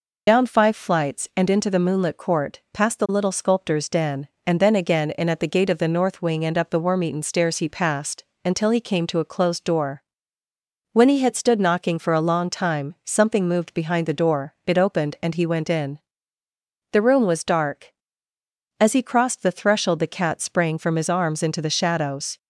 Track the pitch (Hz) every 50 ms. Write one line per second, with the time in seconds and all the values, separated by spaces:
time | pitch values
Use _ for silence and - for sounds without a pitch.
0 | _ _ _ _ _ 208 220 247 254 233 - 226 214 220 220 - - - 180 160
1 | 147 139 - - - - _ 190 185 180 196 208 - 214 190 180 175 180 190 190
2 | 185 160 - - - - 175 156 139 - - - _ _ - - 208 226 - _
3 | 214 196 196 202 202 196 180 - - - 185 190 _ - 156 151 147 - - 170
4 | 160 151 139 139 143 _ _ _ _ 180 175 170 190 208 220 196 170 - 170 156
5 | 151 151 - - 165 170 165 - - 151 - 180 196 190 180 - 170 160 165 175
6 | 185 190 185 - 175 165 160 160 160 160 165 170 160 _ - 165 160 180 185 185
7 | 170 160 - 151 147 - - 180 170 165 160 - 170 151 - - 185 160 147 139
8 | 147 - - - _ _ _ _ _ 180 185 - 214 214 233 240 - - 208 175
9 | 170 165 - 170 156 _ - - 180 175 170 - _ - 170 160 147 139 135 -
10 | _ _ _ _ _ _ _ _ _ _ _ _ _ _ _ _ _ _ _ 220
11 | 240 269 285 277 262 247 - - - 240 240 202 196 175 170 180 - 185 165 165
12 | - 170 160 160 160 170 170 175 175 180 - - 190 175 160 147 139 143 175 _
13 | _ - - - 214 220 - 208 185 175 175 175 165 - _ 175 160 160 175 170
14 | 165 165 151 147 170 165 156 139 139 139 _ _ _ - 175 180 185 202 _ 170
15 | 151 147 - _ - 170 160 170 170 160 165 160 160 - 170 160 143 135 143 -
16 | _ _ _ _ _ _ _ _ _ _ _ _ _ _ _ _ _ _ - 208
17 | 208 247 269 277 233 185 170 160 - - 175 165 151 143 143 _ - - _ _
18 | _ _ _ _ _ _ _ _ _ _ _ _ _ _ _ _ 214 220 - 269
19 | 233 - - 240 247 247 - _ - 185 - - - 202 214 208 - 190 170 160
20 | 165 156 - - 185 160 - - - - _ 180 170 160 160 160 - 170 165 160
21 | 156 - 175 185 180 156 156 156 170 156 151 175 151 156 - - 185 170 170 165
22 | 151 143 139 139 - - - _ _